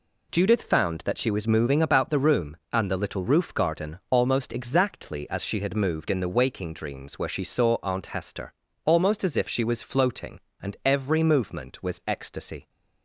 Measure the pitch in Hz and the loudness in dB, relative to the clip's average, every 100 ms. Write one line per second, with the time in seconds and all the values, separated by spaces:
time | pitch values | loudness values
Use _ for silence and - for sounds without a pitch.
0 | _ _ _ 170 185 233 - 156 90 82 | _ _ _ 0 4 2 4 2 2 -2
1 | - - 117 104 104 110 117 143 160 135 | -4 -2 0 0 2 4 4 2 4 2
2 | 131 147 143 123 73 - _ 117 101 92 | 2 2 4 2 0 -10 _ -2 0 0
3 | 98 98 92 156 170 - 87 76 78 80 | -2 -2 2 2 2 -2 -2 -2 -8 -8
4 | _ 127 123 135 - 127 120 151 196 - | _ 2 4 0 -2 -6 0 0 0 -6
5 | - 73 - 90 - 104 98 101 98 80 | -8 -8 -4 -4 -2 -2 -2 0 0 -2
6 | - 95 90 101 131 - 85 80 76 67 | -2 -2 0 2 0 -2 -8 -8 -8 -10
7 | 67 - 82 - 92 - 117 117 95 92 | -12 -6 -4 -2 -2 2 2 2 -2 -4
8 | - 95 - - 60 _ _ _ - 170 | -4 -8 -6 -8 -10 _ _ _ 2 4
9 | 185 214 180 113 - - 113 120 - 135 | 4 2 0 0 -2 -2 0 -2 0 2
10 | 131 - - - _ _ 98 - 139 139 | 2 0 -10 -14 _ _ -8 -2 0 0
11 | 135 160 160 147 110 80 65 - 90 - | 2 2 4 4 2 -6 -10 -6 -4 -4
12 | - 104 - - - 73 _ _ _ _ | -4 -4 -4 -8 -8 -10 _ _ _ _